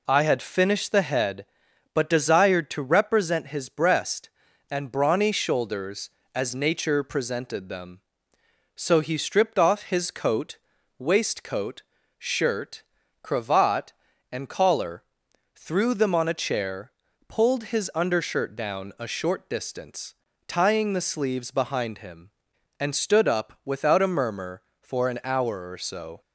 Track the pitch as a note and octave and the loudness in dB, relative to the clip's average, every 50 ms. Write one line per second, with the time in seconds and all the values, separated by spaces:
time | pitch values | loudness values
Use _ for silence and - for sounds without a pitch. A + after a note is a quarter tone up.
0 | _ - C3+ C#3+ D#3 D#3 C#3+ B2 - - - F#3 F#3 F#3+ G#3 G3 - - - G3+ | _ 4 2 4 4 4 2 0 0 -4 2 2 2 2 2 -2 -2 0 0 0
1 | E3+ C3+ D3 B2 A2 G2 G2 F#2+ G2+ _ _ _ _ _ _ _ _ _ _ D#3 | 2 2 0 0 0 0 -2 -8 -14 _ _ _ _ _ _ _ _ _ _ 0
2 | D3+ - E3 D#3 - D3+ D#3+ E3+ G3 G3 F#3 F3 D3+ _ - C#3+ C3+ B2+ D#3+ F#3+ | 2 4 2 2 4 4 6 6 6 6 4 2 0 _ -6 -8 0 4 4 2
3 | G#3+ - A3+ G#3+ F#3 D#3+ E3+ D#3+ - C#3 D#3 D3 C3 A#2+ _ - D#3 F3+ F3 A#2 | 4 4 0 0 2 0 -2 -4 -4 -6 -8 -6 -8 -8 _ 0 2 4 4 2
4 | F#2 - - - - _ _ _ _ _ _ _ _ _ C#3+ C#3+ C#3+ B2 G#2+ C#3 | 2 -4 -8 -8 -10 _ _ _ _ _ _ _ _ _ -6 -6 -6 -4 0 2
5 | C#3+ D3 E3+ G3 G#3 G#3+ G3+ - - - D3 B2 A#2+ G2+ G#2+ G2 F#2+ G2 G2+ - | 2 4 4 4 2 0 0 -2 0 0 0 0 0 -2 -4 -6 -6 -8 -10 -10
6 | - - _ _ _ _ _ B2+ C3+ A#2+ A#2+ C3 C#3 D#3 E3+ - - D#3+ D3 D3 | -12 -14 _ _ _ _ _ -4 -4 -4 -4 -2 0 0 0 0 0 0 0 0
7 | C3+ _ - D3 B2 A#2 B2 B2 C3 - A#2 G2+ F#2+ F#2 G2 F2+ F2+ F2+ F2+ F#2 | 0 _ -4 -4 -2 -2 -4 -6 -6 -6 -8 -8 -6 -8 -10 -10 -10 -12 -16 -20
8 | _ _ _ _ _ _ _ _ _ _ _ _ _ _ _ - - - F3 D#3+ | _ _ _ _ _ _ _ _ _ _ _ _ _ _ _ -8 2 4 4 4
9 | D3+ D3 D#3 D3 - - - G3 A3+ - _ G3+ E3+ E3+ G#3 - - - F#3+ F3+ | 4 0 -4 -4 -4 0 2 2 2 2 _ 4 4 4 4 0 -2 -4 -2 -2
10 | F3 - _ - - C3+ A2 A#2 D3+ - - _ _ _ _ _ _ _ _ _ | -2 -4 _ -2 0 0 0 0 -2 -6 -14 _ _ _ _ _ _ _ _ _
11 | B2+ C#3+ F#3 G#3+ G#3+ - - - _ - B2+ G#2+ G2+ A2+ - - _ _ _ _ | 0 2 2 2 2 0 -6 -6 _ -6 -4 -4 -4 -4 -8 -12 _ _ _ _
12 | _ _ _ _ - - - - E3 C#3+ G2+ G2+ - _ - - _ _ _ _ | _ _ _ _ -8 -6 -2 0 0 0 0 -2 -6 _ -14 -20 _ _ _ _
13 | _ _ _ _ - - D3+ B2 A2 A#2 D3 F#3 F3+ A2+ G2+ C3 - - _ _ | _ _ _ _ -6 -4 -4 -4 0 4 4 4 4 4 2 -2 -4 -8 _ _
14 | _ _ _ _ _ _ - C3 C3+ - - - F#3+ F#3+ E3 A#2+ G2 E2+ E2+ F2+ | _ _ _ _ _ _ -10 -10 -10 -8 0 2 4 4 4 2 0 -6 -6 -12
15 | _ _ _ _ _ _ _ _ _ _ _ - - - D#3 F#3+ A3 B3 B3 F#3+ | _ _ _ _ _ _ _ _ _ _ _ -20 -10 -2 0 2 2 2 2 2
16 | G#3+ G3+ F3+ E3 D#3+ E3 E3 - - - B2+ G#2+ G2 F#2+ F#2+ F#2+ G#2+ _ _ _ | 2 2 4 2 2 0 -2 -4 -2 -2 -2 -2 -2 -4 -6 -10 -12 _ _ _
17 | _ _ _ _ _ _ - - A3 A#3+ C4 A#3+ A3+ - - A3 F#3+ - - D#3+ | _ _ _ _ _ _ 0 2 2 4 2 0 -2 -4 -4 -4 -4 -2 -2 -2
18 | F3 F#3 F3 F3 D#3+ - - D3 A#2 - G#2+ A2+ A2 G#2 G2 F#2+ G2 G2+ - - | 0 2 0 0 -2 -2 -2 -4 -4 -4 -6 -6 -6 -6 -6 -8 -10 -12 -12 -12
19 | A#2+ A2+ - - - E3 F#3 - _ _ A#2+ A2 - - - - D#2+ D#2+ - - | -10 -8 -6 -2 -2 -2 -2 -2 _ _ -6 -6 -6 -8 -10 -12 -14 -12 -12 -12
20 | - - _ _ _ _ _ _ _ - - F3+ F3 G#3 A3 A3 A3 G#3 G3 F#3 | -12 -12 _ _ _ _ _ _ _ -6 0 2 2 4 4 2 0 0 -2 -2
21 | F3 - - D#3 C#3+ C3 B2+ B2+ B2 - - C3+ B2+ - C#3 B2+ A#2+ A2+ G#2+ - | -2 -2 -2 -2 -2 -2 -2 -4 -4 -2 -2 -2 -2 0 -2 -4 -4 -4 -6 -10
22 | A2 F#2 E2+ E2 F2 G2+ _ _ _ _ _ _ _ _ _ _ C#3+ D3 C#3 - | -14 -16 -16 -16 -20 -20 _ _ _ _ _ _ _ _ _ _ -6 -2 -2 -2
23 | - - G3+ G#3+ G#3 D3+ A#2 A2 G#2+ _ - _ _ C#3 C3+ - - D3 D#3+ F#3 | 0 4 4 4 4 4 2 0 -2 _ -16 _ _ -6 -4 0 4 4 4 4
24 | F#3+ F#3+ F3+ D#3 B2+ A2+ G#2 G2 F#2 F2+ F2+ F#2 _ _ _ _ _ - C3 B2 | 4 2 0 0 0 -2 -2 -6 -8 -8 -10 -14 _ _ _ _ _ -6 -2 0
25 | B2 B2+ A#2+ A#2 - C3 C3 C3 B2+ A#2 G#2 F#2 F2+ F2+ F2+ F2+ - - G2 F2+ | 0 0 -2 -4 -4 -2 0 0 0 0 -2 -4 -8 -10 -10 -8 -8 -8 -8 -8
26 | D#2+ E2 E2 - _ _ | -10 -10 -14 -16 _ _